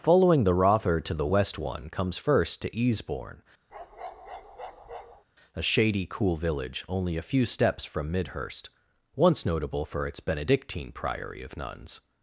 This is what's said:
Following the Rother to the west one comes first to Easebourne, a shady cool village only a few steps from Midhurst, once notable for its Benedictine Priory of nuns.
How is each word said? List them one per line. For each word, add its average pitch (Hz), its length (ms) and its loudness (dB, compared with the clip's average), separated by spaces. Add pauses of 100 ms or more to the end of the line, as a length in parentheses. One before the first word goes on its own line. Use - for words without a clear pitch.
Following 170 440 6
the 90 100 6
Rother 92 440 4
to - 140 -4
the 76 140 0
west 95 340 2
one 69 320 -8
comes 90 280 -2
first 123 440 2
to - 80 -6
Easebourne, 78 680 -2 (2250)
a 82 80 -6
shady 107 460 0
cool 92 260 0
village 71 540 -4
only 90 280 -2
a 80 120 -8
few 131 160 2
steps - 400 0
from 78 260 -6
Midhurst, 82 580 -6 (460)
once 165 300 4
notable 76 400 -2
for 73 200 -4
its 71 140 -8
Benedictine 76 720 -2
Priory 50 500 -8
of 65 140 -12
nuns. 53 460 -12 (220)